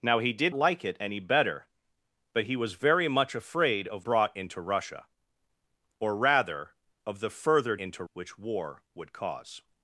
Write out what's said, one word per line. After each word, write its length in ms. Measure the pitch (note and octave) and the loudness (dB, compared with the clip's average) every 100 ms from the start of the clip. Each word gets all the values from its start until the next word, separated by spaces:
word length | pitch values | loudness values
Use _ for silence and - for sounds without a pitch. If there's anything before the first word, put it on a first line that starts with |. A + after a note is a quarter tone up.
Now 160 | A#2+ A#2 | 4 4
he 140 | A#2+ | 2
did 200 | A2+ E3 | 2 0
like 300 | C3+ D#3+ F3+ | 4 2 2
it 120 | G#2 - | -6 -4
any 200 | G2+ G#2 | -6 -8
better, 480 | F#2 C#3+ A#2 C#2+ - _ _ _ _ _ _ | 2 2 2 -2 -14 _ _ _ _ _ _
but 120 | A2+ | -4
he 120 | G#2+ B2+ | -2 -2
was 160 | A2+ | -4
very 340 | F2+ C#3+ E3+ E3 | 0 2 4 2
much 260 | C3+ C3+ | 2 0
afraid 520 | A#2+ - E3 D#3 G2+ F#2+ | -4 -6 0 0 0 -4
of 200 | G2+ | -8
brought 360 | A#2 A2+ G#2+ G2 | 2 4 4 0
into 260 | F#2 - | -10 -8
Russia, 440 | F2 G2 - C#2 - _ _ _ _ _ _ _ _ _ | -2 -2 -2 -14 -18 _ _ _ _ _ _ _ _ _
or 160 | G#2+ G#2 | -2 2
rather 560 | C3+ C#3+ F#2+ D2 D2+ _ _ _ - | 4 4 2 -6 -10 _ _ _ -10
of 140 | G2 | -6
the 100 | G#2+ | -6
further 460 | - - D#3 A#2+ G2+ | -4 2 2 2 -4
into 260 | F#2 - F2 | -6 -10 -12
which 260 | F2+ F2+ - | -10 -14 -10
war 440 | A2 G#2 D#2 C2 _ | -6 -4 -6 -10 _
would 180 | - D#2 | -16 -14
cause. 480 | - F#2+ C2 - - _ _ | -8 -8 -8 -12 -20 _ _